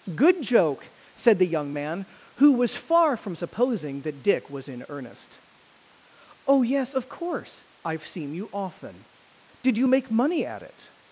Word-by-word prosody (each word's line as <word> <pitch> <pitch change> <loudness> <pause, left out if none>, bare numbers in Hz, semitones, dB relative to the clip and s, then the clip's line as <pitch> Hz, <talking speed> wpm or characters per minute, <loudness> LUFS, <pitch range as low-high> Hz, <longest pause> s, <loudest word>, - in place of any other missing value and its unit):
"Good 345 - +5
joke!" 185 - +2 0.2
said 225 -5 +4
the 185 - +5
young 150 -4 -3
man, 155 +6 -5 0.3
who 285 +2 +8
was 245 -1 +1
far 330 -1 +3
from 195 -4 -8
supposing 175 - -2
that 145 -3 -7
Dick 200 - +1
was 140 0 -9
in 125 -2 -10
earnest. 140 -4 -12 1.1
"Oh, 275 -1 +6
yes, 265 +2 -1
of 260 0 -2
course 345 0 -7 0.2
I've 160 -1 -5
seen 150 -5 -8
you 190 +7 -7
often! 195 -2 -9 0.5
Did 255 -3 +2
you 260 +3 +3
make 260 -1 +3
money 265 +10 +2
at - - -9
it?" - - -17
215 Hz, 160 wpm, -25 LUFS, 155-260 Hz, 1.1 s, who